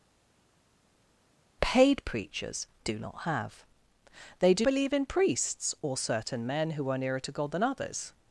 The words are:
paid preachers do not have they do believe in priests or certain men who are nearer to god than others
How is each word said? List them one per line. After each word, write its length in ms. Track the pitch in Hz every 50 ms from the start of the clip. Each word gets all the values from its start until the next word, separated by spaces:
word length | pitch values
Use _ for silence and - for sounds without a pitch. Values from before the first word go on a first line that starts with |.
| _ _ _ _ _ _ _ _ _ _ _ _ _ _ _ _ _ _ _ _ _ _ _ _ _ _ _ _ _ _ _ -
paid 460 | - - - 254 262 277 277 - _
preachers 640 | - - 113 90 - - - 101 110 110 - - _ _ _
do 180 | _ - 107
not 260 | 110 113 107 - - -
have 340 | 170 156 123 107 107 - - - _ _ _ _ _ _ _ _ - - - - - - _
they 140 | - 185 185
do 120 | 185 226
believe 280 | 269 269 269 277 269
in 140 | 285 277 277
priests 680 | - - 359 392 359 120 - - - - _ - - - _
or 140 | - 143 131
certain 500 | - - - 123 110 110 - 135 117 117
men 260 | 123 139 156 160 160
who 160 | 156 151 139 131
are 80 | 131 131
nearer 220 | 131 131 131 131
to 120 | - -
god 200 | 139 - 170 151
than 100 | 160 175
others 500 | 220 262 269 - - - - - - - _ _ _ _